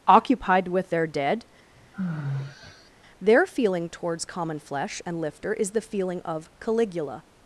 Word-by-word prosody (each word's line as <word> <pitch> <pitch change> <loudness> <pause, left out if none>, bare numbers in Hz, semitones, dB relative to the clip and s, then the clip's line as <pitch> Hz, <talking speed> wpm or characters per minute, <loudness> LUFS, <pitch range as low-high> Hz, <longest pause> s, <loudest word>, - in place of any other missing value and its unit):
Occupied 190 -8 +7
with 185 0 -1
their 165 -1 +2
Dead, 155 +9 -1 1.7
their 230 - +7
feeling 185 - 0
towards 165 -1 -4
common 160 -4 -5
flesh 145 +6 -5
and 170 -1 -4
lifter 155 +6 -4
is 215 -3 -1
the 225 -1 0
feeling 185 -4 -4
of 160 -1 -7
Caligula. 220 - -1
180 Hz, 130 wpm, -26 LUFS, 165-215 Hz, 1.7 s, Occupied